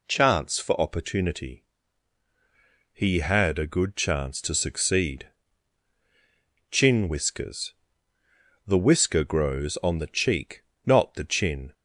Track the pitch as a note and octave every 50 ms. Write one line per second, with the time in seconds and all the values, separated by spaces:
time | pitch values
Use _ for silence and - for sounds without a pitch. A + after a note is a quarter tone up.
0 | _ - - - C#3 C3+ G#2+ D#2+ C2+ - - - - - F#2 - E2 - - E2+
1 | - - - G2 F2+ F2 E2 - - C2 C2 - _ _ _ _ _ _ _ _
2 | _ _ _ _ _ _ _ _ _ _ _ _ _ _ _ _ _ _ _ -
3 | G2+ G2+ F2+ E2 C#2+ E2 G2 G#2 G2 E2 D2 D#2+ D#2 D#2 - F2+ F#2 G2 - -
4 | - - D#2+ C#2+ C#2 C2 C2 - - - D2 - - - - - - - F#2+ F#2
5 | F2+ D2+ C2+ C2 - - _ _ _ _ _ _ _ _ _ _ _ _ _ _
6 | _ _ _ _ _ _ _ _ _ _ _ _ _ _ - - C#3+ C3+ B2 A2
7 | G2+ E2+ D#2 C#2+ - - - - - G1+ - - - - _ _ _ _ _ _
8 | _ _ _ _ _ _ _ _ _ _ _ _ _ G2 G2 F#2 F#2 B2+ E3+ -
9 | - - - E2 D2 - - D#2 D2+ C#2 C2+ C2+ C#2+ D2 - - - F2+ E2+ D#2+
10 | D#2 - - - - C3+ G#2 D2 - _ - - _ _ _ _ _ B2 C3 A#2+
11 | - - _ - F#2 - - - G#2 E2+ D2 C2+ C2 C2+ _ _